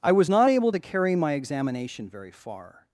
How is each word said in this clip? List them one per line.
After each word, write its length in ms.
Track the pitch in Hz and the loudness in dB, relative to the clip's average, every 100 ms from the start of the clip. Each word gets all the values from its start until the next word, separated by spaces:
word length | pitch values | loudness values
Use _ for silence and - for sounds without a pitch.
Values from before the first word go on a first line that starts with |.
I 100 | - | 4
was 180 | 196 175 | 4 4
not 200 | 202 262 | 4 4
able 260 | 262 233 | 4 0
to 80 | 185 | -2
carry 340 | - 190 185 | -4 -2 0
my 180 | 180 156 | 0 0
examination 760 | 143 131 139 135 123 123 - 101 | -2 -4 -4 -4 -4 -8 -10 -14
very 240 | 101 95 | -14 -18
far. 500 | - 117 98 90 - _ | -18 -18 -16 -18 -20 _